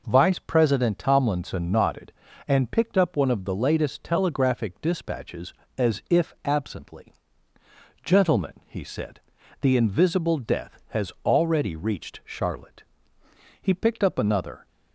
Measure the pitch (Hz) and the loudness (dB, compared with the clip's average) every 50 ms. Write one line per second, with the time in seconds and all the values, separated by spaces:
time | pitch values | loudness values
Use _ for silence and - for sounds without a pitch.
0 | _ 110 110 127 151 190 185 - _ - - 160 160 139 139 123 123 113 101 - | _ 4 4 4 4 4 0 -2 _ 0 4 4 4 4 4 2 2 0 -2 -2
1 | - 135 139 139 131 117 92 90 87 - - 85 87 85 95 113 104 80 - - | 0 2 2 4 2 2 0 -2 -4 -4 -4 -4 -2 0 2 2 2 0 -2 -6
2 | - - _ _ _ - - - - - 139 135 131 - - 226 233 _ - 190 | -16 -18 _ _ _ -20 -20 -18 -2 0 0 0 0 0 0 -2 -2 _ 2 0
3 | 185 175 - 151 139 131 123 101 95 95 95 98 117 143 160 156 156 135 - - | 0 2 0 0 0 2 0 -2 -2 -4 -2 0 0 0 0 0 0 -2 -4 -12
4 | - - 170 170 190 175 139 - 131 127 120 - 113 95 - _ - 165 175 - | -6 -4 -2 0 0 -2 0 0 0 0 0 -2 -6 -8 -8 _ -4 -4 -4 -4
5 | - - 76 - - - - 85 90 - - _ _ _ _ - 123 117 104 - | -6 -8 -8 -8 -10 -12 -10 -10 -10 -12 -14 _ _ _ _ 0 0 0 0 -2
6 | _ _ 170 175 160 - - _ - 143 147 147 139 - - - 76 - - 78 | _ _ 0 0 0 -2 -10 _ -4 -2 -2 -2 -4 -6 -14 -14 -14 -14 -18 -18
7 | - - _ _ _ _ _ _ _ _ _ _ _ _ _ - - _ _ _ | -18 -20 _ _ _ _ _ _ _ _ _ _ _ _ _ -20 -20 _ _ _
8 | _ - 170 202 190 170 139 104 80 - - - _ _ - 92 76 - - - | _ 2 4 4 4 4 2 0 0 -4 -10 -18 _ _ -10 -10 -10 -8 -10 -10
9 | 71 - - - _ _ _ _ _ - - _ - 135 127 123 117 107 98 123 | -10 -12 -14 -20 _ _ _ _ _ -20 -10 _ 0 2 4 4 2 2 4 2
10 | 180 175 - 180 160 170 165 147 117 - 113 67 60 - - - _ _ - 113 | 2 2 2 -2 0 0 -2 -2 0 -2 -2 -2 -2 -10 -18 -20 _ _ -4 -4
11 | 101 - - _ _ - 117 147 170 165 165 151 127 98 82 78 82 110 104 85 | -4 -4 -8 _ _ 0 2 2 2 0 0 -2 -2 -2 -6 -4 -4 -4 -4 -4
12 | - - - - _ - - - - 90 78 60 - - _ - - _ _ _ | -6 -14 -18 -18 _ -16 -6 -4 -4 -4 -4 -6 -12 -20 _ -20 -20 _ _ _
13 | _ _ _ _ _ _ _ _ _ - _ _ _ - 180 - - 233 226 - | _ _ _ _ _ _ _ _ _ -20 _ _ _ -2 -2 0 0 -2 0 2
14 | 202 185 - - 110 104 107 95 - 71 62 - - _ _ _ _ _ | 0 0 2 0 0 2 2 0 -2 -4 -12 -14 -20 _ _ _ _ _